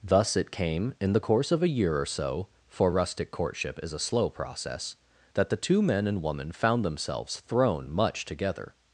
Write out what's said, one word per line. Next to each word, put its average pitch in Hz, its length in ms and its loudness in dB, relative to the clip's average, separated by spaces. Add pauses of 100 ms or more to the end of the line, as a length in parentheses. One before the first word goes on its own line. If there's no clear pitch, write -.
Thus 98 320 4
it 92 160 0
came, 87 480 -2
in 98 140 2
the 110 60 4
course 113 340 2
of 165 100 2
a 180 80 2
year 92 300 2
or 71 60 0
so, 73 420 -4 (200)
for 92 240 2
rustic 90 420 0
courtship - 520 -4
is 80 100 -6
a 73 60 -8
slow 117 300 0
process, - 680 -8 (360)
that - 160 2
the - 60 2
two 185 260 2
men 104 260 2
and 101 140 0
woman 76 300 -4
found 113 320 2
themselves 73 560 -4
thrown 110 500 0
much 90 360 0
together. 90 500 -6 (180)